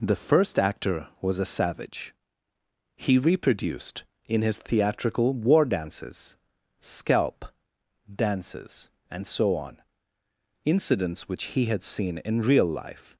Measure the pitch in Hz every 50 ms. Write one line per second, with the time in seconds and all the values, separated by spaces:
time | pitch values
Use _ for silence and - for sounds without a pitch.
0 | 110 95 101 - - - 143 175 196 - - - 98 98 101 _ - 101 87 80
1 | 78 - _ _ - 92 95 90 95 - - - 95 87 82 - 55 - - -
2 | - - _ _ _ _ _ _ _ _ _ _ _ _ _ _ _ _ _ _
3 | - - 131 127 127 160 185 180 - 139 113 98 - 85 69 62 - - - -
4 | - _ _ _ _ - 113 110 110 110 107 - - - 120 107 101 104 107 -
5 | - 117 - - 117 127 135 123 107 120 147 160 151 131 107 82 78 78 - -
6 | - 62 - - - - - _ _ _ _ _ _ _ _ _ - - - -
7 | - - 135 110 85 65 _ _ - - _ _ _ _ _ _ _ _ _ _
8 | _ 104 98 - 117 104 101 95 90 - - 64 50 - - - - - _ _
9 | _ _ 85 92 98 - - - 113 101 90 78 69 67 60 _ _ _ _ _
10 | _ _ _ _ _ _ _ _ _ _ _ _ _ 147 170 196 - - 127 98
11 | 92 85 87 - - - 92 - - - - 131 123 113 113 95 - - - -
12 | 101 90 85 - - 110 110 117 107 117 139 127 98 85 78 65 - - - -
13 | - - -